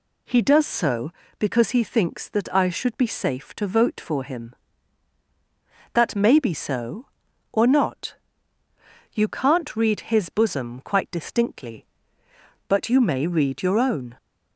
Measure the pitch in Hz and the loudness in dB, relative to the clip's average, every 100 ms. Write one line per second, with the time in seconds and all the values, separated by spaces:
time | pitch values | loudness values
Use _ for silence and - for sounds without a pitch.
0 | _ _ _ 247 208 294 294 - 156 120 | _ _ _ 0 4 4 2 -2 0 0
1 | 139 _ _ _ 208 240 226 247 226 233 | -4 _ _ _ 0 2 2 2 0 0
2 | 175 - - 208 190 190 180 170 247 - | 0 -4 -6 -6 -2 0 0 0 -4 -2
3 | 240 - 170 131 - - 202 220 247 - | -4 0 -4 -4 -10 -8 -2 2 0 -2
4 | - 147 127 127 117 - _ _ _ _ | -6 -6 -4 -8 -10 -16 _ _ _ _
5 | _ _ _ _ _ _ _ _ - - | _ _ _ _ _ _ _ _ -4 0
6 | 233 202 202 302 208 160 - 131 117 190 | 0 2 4 4 2 -4 -4 -4 -4 -10
7 | - _ _ _ _ - 240 285 156 - | -14 _ _ _ _ 0 4 4 0 -4
8 | - - _ _ _ _ _ _ _ - | -16 -16 _ _ _ _ _ _ _ -20
9 | _ - 208 - 269 339 - 220 226 208 | _ -4 -2 0 2 2 0 -2 0 0
10 | - 226 175 - 220 139 120 123 - 196 | 0 0 0 0 0 0 -6 -10 -2 -2
11 | - 170 - - 233 - 120 113 _ _ | -2 -8 -4 -2 -2 -4 -14 -14 _ _
12 | _ _ _ _ - _ _ 196 - 262 | _ _ _ _ -20 _ _ -2 2 2
13 | 214 131 165 170 139 131 185 202 262 160 | 2 0 0 0 0 0 -2 0 0 -2
14 | 123 117 _ _ _ | -6 -14 _ _ _